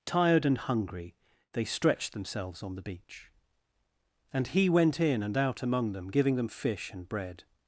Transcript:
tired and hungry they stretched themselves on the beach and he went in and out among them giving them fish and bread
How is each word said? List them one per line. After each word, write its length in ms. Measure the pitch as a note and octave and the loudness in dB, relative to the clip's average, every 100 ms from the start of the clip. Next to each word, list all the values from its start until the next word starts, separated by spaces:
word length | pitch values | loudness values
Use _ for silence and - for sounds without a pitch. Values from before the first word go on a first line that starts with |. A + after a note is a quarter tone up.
tired 400 | - F3 E3+ E3 | 0 2 6 6
and 120 | C#3+ C3 | 4 2
hungry 580 | - A#2 F#2+ F2+ F2 _ _ _ _ | 2 0 0 -6 -10 _ _ _ _
they 120 | B2 | -6
stretched 480 | A2 - D#3+ - - | -4 2 2 2 -4
themselves 500 | - F#2 - F#2 F2 | -8 -8 -6 -8 -8
on 120 | G2+ | -10
the 60 | F#2+ | -8
beach 500 | G2 F2+ _ - - _ _ _ _ _ _ _ _ _ _ | -10 -12 _ -20 -20 _ _ _ _ _ _ _ _ _ _
and 160 | C3+ B2 | -4 0
he 200 | F#3 F#3 | 2 4
went 320 | E3+ E3 D3+ | 6 4 4
in 220 | D#3+ A#2+ | 0 0
and 140 | G#2 G#2 | 0 0
out 260 | C3+ A#2+ | -2 -2
among 300 | B2 B2+ A2+ | -2 0 0
them 180 | F#2+ F#2 | -4 0
giving 240 | C#3+ C#3 | 2 2
them 140 | B2+ A#2 | 2 -2
fish 420 | - B2+ G2+ - | -4 -4 -4 -8
and 160 | F#2+ F2+ | -12 -8
bread 360 | G#2+ F#2 F2 _ _ | -6 -6 -12 _ _